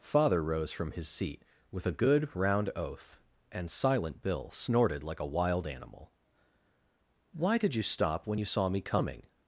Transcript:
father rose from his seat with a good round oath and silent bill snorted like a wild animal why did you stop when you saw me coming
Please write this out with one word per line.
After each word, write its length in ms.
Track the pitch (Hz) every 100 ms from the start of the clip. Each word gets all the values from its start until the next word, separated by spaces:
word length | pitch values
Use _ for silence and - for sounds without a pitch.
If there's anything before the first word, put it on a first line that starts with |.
father 420 | - 147 151 90
rose 280 | 78 80 78
from 200 | - 80
his 160 | - 80
seat 360 | - 87 71 _ _ _
with 140 | 95
a 60 | 92
good 440 | 80 123 147 147
round 340 | 90 95 101 101
oath 440 | - 76 69 - - _ _ _
and 200 | - 87
silent 500 | - 135 131 82 -
bill 300 | 98 80 -
snorted 520 | - - 117 113 67
like 160 | 76 80
a 60 |
wild 400 | 76 85 90 90
animal 460 | 80 - - - - _ _ _ _ _ _ _ _ _ _ _ _
why 260 | 160 175 226
did 180 | 196
you 80 | 117
stop 440 | 104 - 90 82 -
when 120 | 107
you 80 |
saw 240 | 104 - 92
me 120 | 95
coming 420 | - 98 76 62 - _